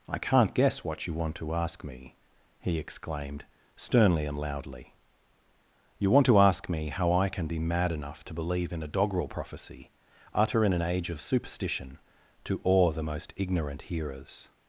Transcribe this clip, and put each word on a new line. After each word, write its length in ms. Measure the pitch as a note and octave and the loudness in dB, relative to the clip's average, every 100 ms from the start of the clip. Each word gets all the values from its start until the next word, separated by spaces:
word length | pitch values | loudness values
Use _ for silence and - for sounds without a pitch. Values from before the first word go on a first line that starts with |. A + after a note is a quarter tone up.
| - | -6
"I 100 | E2 | -6
can't 360 | - C3 G#2+ | 2 4 4
guess 300 | - C3+ - | 2 2 0
what 240 | E2+ D#2 - | -4 -6 -6
you 60 | |
want 220 | D#2+ E2 D#2 | -2 -2 -4
to 160 | D#2 | -4
ask 300 | E2 E2 - | -2 -2 -4
me," 340 | D2 B1+ C2 _ _ _ _ _ | -10 -12 -16 _ _ _ _ _
he 180 | F#2 D#2+ | -2 -2
exclaimed, 680 | D2+ - - D2+ C#2+ D2 - _ _ | -4 -8 -4 -6 -4 -8 -12 _ _
sternly 500 | - - B2 G#2 E2 | -10 2 4 6 4
and 120 | D2+ C#2+ | 0 -2
loudly; 580 | D2 C#2+ C#2 B1 - _ _ _ _ _ _ _ _ _ _ _ | -4 -4 -8 -12 -16 _ _ _ _ _ _ _ _ _ _ _
"you 140 | G2 | 4
want 140 | B2+ | 6
to 140 | C3 G#2 | 8 8
ask 300 | G2 F2+ - | 8 6 -2
me 200 | E2 D#2 | -4 -4
how 220 | D2 F2+ | 0 2
I 180 | F2+ F#2+ | 2 2
can 180 | - D#2+ | -2 -4
be 120 | E2 | -2
mad 320 | E2 F2 F2+ | 0 0 0
enough 320 | D#2 C#2+ D2 | -2 -6 -12
to 80 | - | -10
believe 400 | E2 E2 F2 E2+ | -6 -2 -2 -2
in 100 | E2 | -4
a 40 | D#2 | -4
doggerel 400 | F2+ G2+ F#2 C#2+ | 0 2 0 -2
prophecy 680 | - D2 D2 - C2+ B1+ _ _ _ - | -6 -8 -10 -12 -12 -18 _ _ _ -6
utter 300 | - A2 A#2 | 0 2 4
in 100 | G#2+ | 4
an 80 | F2+ | 4
age 280 | E2+ F2+ F2 | 2 0 -2
of 100 | D#2+ | -6
superstition 760 | - B2+ - - F#2 - C2+ C2+ _ _ _ _ | -2 -2 -2 -4 -4 -4 -8 -16 _ _ _ _
to 160 | - F#2+ | -6 -2
awe 280 | F#2 F#2+ F2 | 2 4 4
the 120 | D#2+ | 2
most 300 | D#2 D2+ - - | -4 -4 -8 -6
ignorant 460 | F#2 F2+ D2 C#2+ | -2 0 -2 -8
hearers. 680 | - E2+ D2+ C2+ C#2 - - _ | -6 -4 -4 -8 -14 -16 -18 _